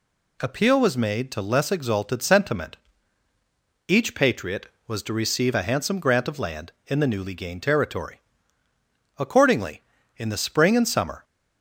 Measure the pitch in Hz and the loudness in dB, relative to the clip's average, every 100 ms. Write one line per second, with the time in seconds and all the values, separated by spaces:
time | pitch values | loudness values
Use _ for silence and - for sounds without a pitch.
0 | _ _ _ _ 139 - 220 269 233 127 | _ _ _ _ -8 0 4 4 4 2
1 | 110 107 131 - 98 127 - 190 123 104 | 0 0 -4 -6 0 0 0 -4 0 -2
2 | 104 120 - 196 190 95 78 - _ _ | 0 -6 4 2 2 -6 -8 -14 _ _
3 | _ _ _ _ _ _ _ _ - 202 | _ _ _ _ _ _ _ _ 2 2
4 | 226 - 135 - 92 98 - _ - 107 | 2 2 2 2 -6 -8 -10 _ -8 -8
5 | - 110 110 - 127 120 95 139 - 196 | -4 -4 -2 0 0 0 -2 -2 -2 -2
6 | 143 123 127 143 95 78 80 _ - 143 | 2 2 0 -6 -6 -8 -12 _ -4 0
7 | 143 101 95 87 90 87 - 147 127 98 | 0 0 -4 -8 -8 -6 -2 0 0 -4
8 | 78 - _ _ _ _ _ _ _ _ | -8 -14 _ _ _ _ _ _ _ _
9 | _ - 139 247 269 165 90 73 _ _ | _ -10 0 4 4 2 -2 -10 _ _
10 | _ _ 113 104 - - 170 240 226 - | _ _ -4 -4 -2 2 4 4 2 0
11 | 98 - _ _ _ _ | -2 -8 _ _ _ _